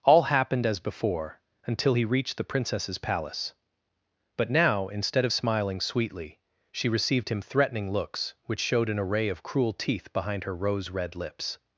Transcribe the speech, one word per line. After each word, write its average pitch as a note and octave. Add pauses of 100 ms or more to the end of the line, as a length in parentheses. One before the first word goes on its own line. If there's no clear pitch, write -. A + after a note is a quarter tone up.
All D#3
happened C3
as G#2+
before, F2 (240)
until B2
he A#2+
reached B2+
the -
Princess's G#2+
palace; - (840)
but A2+
now, A#2+
instead G#2
of A#2
smiling G#2
sweetly, F#2 (340)
she -
received A2+
him G#2
threatening A2
looks - (120)
which A2
showed A#2
an G#2
array G#2
of F#2
cruel A#2+
teeth -
behind G2
her F#2+
rose G2
red F2+
lips. - (200)